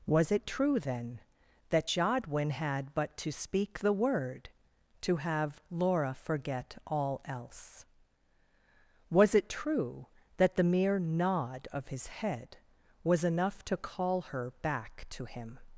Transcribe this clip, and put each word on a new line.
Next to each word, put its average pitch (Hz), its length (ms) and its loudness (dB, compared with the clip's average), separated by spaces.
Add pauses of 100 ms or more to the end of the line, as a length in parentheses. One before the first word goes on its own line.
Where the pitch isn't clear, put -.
Was 160 260 4
it 208 140 2
true, 277 340 2
then, 123 420 -4 (480)
that 160 180 2
Jadwin 170 640 0
had 139 440 -4
but 151 220 -2
to - 140 -6
speak - 480 -2
the 202 140 2
word 190 560 -2 (520)
to 180 160 2
have 151 520 -2
Laura 170 440 2
forget 135 640 -4 (100)
all 139 380 -2
else? - 600 -10 (1300)
Was 202 240 8
it 208 140 6
true 135 580 -4 (300)
that 185 180 4
the 180 80 4
mere 185 360 4
nod 160 720 0
of - 180 -8
his 135 180 -8
head - 500 -6 (460)
was 165 200 4
enough 175 420 0
to 185 120 -2
call 185 440 -2
her 127 400 -6
back 131 500 -4
to - 140 -8
him? 117 340 -12 (200)